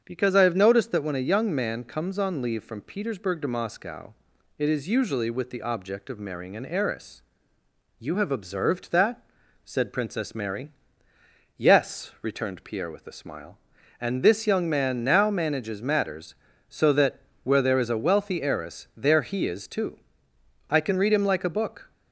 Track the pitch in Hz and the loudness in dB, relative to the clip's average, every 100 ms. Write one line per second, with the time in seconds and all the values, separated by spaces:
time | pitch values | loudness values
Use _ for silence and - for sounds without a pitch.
0 | - 175 202 190 185 175 214 240 - 170 | -14 0 4 6 6 6 6 6 4 -2
1 | 147 139 131 202 226 139 117 113 120 156 | 0 -2 0 0 2 0 -2 -4 -6 -6
2 | 175 190 196 165 123 113 - 107 - 196 | -4 -2 -4 -2 -2 -4 -6 -12 -10 -8
3 | 214 196 196 170 143 120 113 - 92 78 | -8 -4 -4 -2 -2 -2 -4 -8 -12 -12
4 | 90 - _ _ _ _ 147 151 143 240 | -14 -20 _ _ _ _ -2 0 0 0
5 | 220 131 117 117 123 120 110 117 95 98 | 0 0 0 -2 -4 -6 -4 -4 -4 -8
6 | - 104 101 87 90 104 143 185 196 71 | -8 -8 -8 -8 -8 -10 -6 -2 -2 -4
7 | - - _ _ _ _ _ _ _ _ | -12 -20 _ _ _ _ _ _ _ _
8 | 117 190 180 127 90 95 113 180 - 175 | -4 -2 0 -2 -4 0 0 0 0 2
9 | 214 240 _ _ _ _ - - 110 - | 2 -2 _ _ _ _ -6 -2 -2 -2
10 | 113 117 104 113 101 101 151 _ _ _ | -4 -6 -6 -6 -4 -6 -10 _ _ _
11 | _ _ _ _ _ - 135 190 - - | _ _ _ _ _ 0 6 6 4 -14
12 | - - 110 - 107 92 - 101 87 78 | -14 -8 -8 -4 -6 -6 -8 -6 -6 -8
13 | - - - 76 76 107 _ _ _ _ | -14 -16 -14 -14 -16 -20 _ _ _ _
14 | 120 127 175 214 220 190 170 147 135 123 | -4 4 4 4 2 0 2 0 0 -2
15 | 120 180 208 202 156 139 110 104 123 151 | 2 2 2 0 -2 -4 -4 -6 -2 -2
16 | 90 76 - - _ _ _ - 156 143 | -2 -8 -14 -20 _ _ _ 2 2 4
17 | 139 - _ _ 127 139 131 131 117 113 | 2 0 _ _ 2 2 4 2 2 0
18 | 135 202 - 175 139 110 85 - - - | 2 0 0 -4 -2 -2 -4 -12 -18 -2
19 | 131 156 120 196 120 92 - - 226 - | 4 4 2 -2 -2 -2 -6 -4 -4 -6
20 | _ _ _ _ _ _ _ 156 156 185 | _ _ _ _ _ _ _ 0 2 0
21 | 208 208 196 190 180 180 220 - - _ | 2 2 2 0 -2 -4 -6 -8 -20 _
22 | _ | _